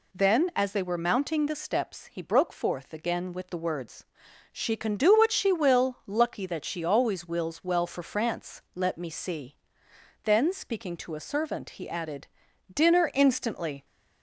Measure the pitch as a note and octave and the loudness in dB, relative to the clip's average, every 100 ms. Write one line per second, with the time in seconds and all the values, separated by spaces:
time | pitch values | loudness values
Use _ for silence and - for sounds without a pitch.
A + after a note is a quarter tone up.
0 | _ F3+ G3 A#3 F4 - G3+ G#3 F3+ F3 | _ 0 4 4 2 0 -2 -2 -2 -2
1 | E3+ A3+ C#4+ D#4 D4 D4+ - D#3 - - | 0 0 0 0 0 -4 -2 -2 -2 -10
2 | - - D#3+ - - - F#3+ C#3 - D#3 | -14 -14 2 2 2 -2 -4 -4 -8 -8
3 | F3 F3 F3+ F3 F3+ E3+ E3 D3+ A#2 - | -2 -2 -4 -8 -8 -4 -4 -4 -6 -14
4 | _ _ - - _ - - A3 A3 G3+ | _ _ -20 -20 _ -8 -4 -2 -2 2
5 | D#4 G#4+ A4 - G4 F4 C#4+ B3+ B3+ B3 | 6 6 4 2 0 2 4 4 2 -4
6 | - G#3 A#3 - F#3 E3 - F3+ E3 G#3+ | -6 2 2 0 -6 -4 -6 -4 2 2
7 | B3 F#3 E3 E3+ E3 E3 F3+ F3 F3 - | 2 -2 -4 -2 -2 -6 -2 0 0 -6
8 | E3 G#3 A#3 C3+ - - _ F3 F#3 - | -6 -2 -2 -4 -10 -20 _ -4 -2 -2
9 | F3 - - D#3+ C3 _ _ _ _ - | -8 -8 -6 -6 -8 _ _ _ _ -20
10 | - _ - G#3+ D4+ F#4+ - G#3+ F#3 E3+ | -20 _ 2 4 4 -2 -6 -6 -6 -8
11 | - D#3 - C#4+ D#4 E3+ E3+ - F#3 E3+ | -6 -8 -4 -4 -2 -6 -8 -10 -8 -6
12 | D#3+ C#3+ - _ _ _ _ F#3+ E4 F4 | -6 -8 -10 _ _ _ _ 2 4 4
13 | F4 - C#4 - A3+ - E3 C#3 _ _ | 2 4 4 4 -6 -4 -6 -6 _ _
14 | _ _ | _ _